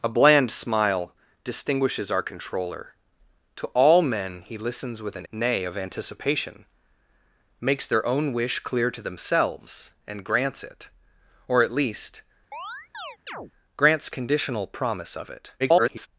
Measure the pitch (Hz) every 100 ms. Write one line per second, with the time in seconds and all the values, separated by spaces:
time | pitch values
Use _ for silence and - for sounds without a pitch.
0 | 117 113 143 151 123 - - 110 107 95
1 | 87 _ _ _ - - - 135 131 -
2 | 98 95 - 90 - 95 90 87 - _
3 | _ _ _ _ _ - - 123 143 175
4 | 156 110 95 90 95 110 113 120 127 110
5 | 107 113 - 110 120 110 90 95 95 -
6 | - - 139 147 - - - _ _ _
7 | _ _ _ _ _ _ 123 139 - 113
8 | 117 135 151 120 123 - - 123 120 123
9 | 101 92 - 170 107 76 - - - _
10 | - 104 95 113 135 - - - - _
11 | _ _ _ _ - 123 110 123 131 104
12 | - - _ _ _ 311 381 960 - 855
13 | 698 - - 403 - _ _ - 151 156
14 | - - 120 147 - 117 95 - 123 98
15 | 85 - 76 60 - _ 135 170 233 -
16 | -